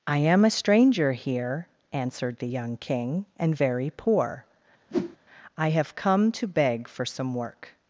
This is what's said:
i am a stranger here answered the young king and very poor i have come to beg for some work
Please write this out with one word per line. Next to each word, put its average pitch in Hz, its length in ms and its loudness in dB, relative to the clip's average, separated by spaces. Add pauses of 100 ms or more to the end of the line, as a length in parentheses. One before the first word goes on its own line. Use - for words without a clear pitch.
i 147 100 0
am 165 260 4
a 220 60 6
stranger 214 640 4
here 127 560 -4 (240)
answered 123 460 -4
the 123 100 -6
young 120 300 -6
king 135 520 -4 (100)
and 160 180 0
very 131 400 0
poor 156 500 0 (1120)
i 156 120 0
have 156 260 0
come 202 360 2
to - 140 -6
beg 131 420 0
for - 160 -8
some 131 300 -6
work 120 400 -10 (160)